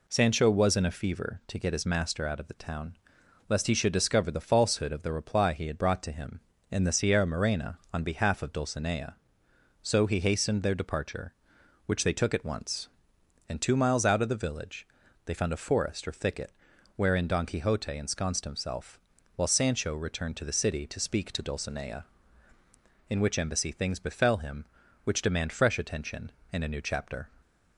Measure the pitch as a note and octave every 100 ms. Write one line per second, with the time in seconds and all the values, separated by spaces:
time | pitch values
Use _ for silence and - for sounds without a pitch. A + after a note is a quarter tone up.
0 | _ - A#2 A2 A#2 G2+ G#2 G2+ F2 -
1 | G2 F2 - - - - F2+ D#2+ F2 E2+
2 | D#2+ - D2+ D2 D2+ - - D2+ D#2+ -
3 | _ _ _ _ _ G#2+ - A2+ G#2 F2+
4 | - A2+ F2 D2+ - A#2 A#2 - D2 D2+
5 | E2 D#2+ - G#2+ G2 D#2 D#2 D2+ F#2 F#2
6 | - D#2 C#2+ - _ _ _ G2 F2+ -
7 | G2+ G2+ F2+ D#2+ G#2+ G2 A#1 - _ E2+
8 | E2 D#2+ G#2+ F#2 D2 - D2 - D#2+ E2
9 | - - _ _ _ _ _ _ - G#2+
10 | G#2 G2 G2 G2+ - G#2 G2 F#2 F#2 D#2
11 | - - F2+ _ _ _ _ _ - F#2+
12 | F#2 E2 A#2 - D#2+ C#2 - - - _
13 | _ _ _ _ - E2 - C3 B2+ B2+
14 | G#2+ G#2+ A2+ A#2 E2+ D2+ E2+ - - _
15 | _ _ - E2+ F2 D#2+ - B2+ D#2 -
16 | - - G2+ - - _ _ _ _ -
17 | G2 F#2 F2 F2+ E2 E2 F#2 G#2+ - D2
18 | C#2+ - F#2+ F2 - C#2+ - B1+ - -
19 | _ _ _ - F2 - C3 A#2+ - D2+
20 | D#2+ - E2 D#2 D2 - A2 D#2 C#2+ -
21 | - G#2+ F2+ - D2+ C#2 - C#2+ C2+ A#1+
22 | - _ _ - - _ _ _ _ _
23 | _ G2+ G#2 - D#2+ D2+ D#2+ - F#2 F2+
24 | E2 - B2 A2 D2 C#2+ - _ _ _
25 | - G2 G2+ F2 D#2+ - B2+ - - D#2
26 | - D2+ - _ - F#2 D#2 D2 - C#2
27 | - C2+ C#2 - _ _ _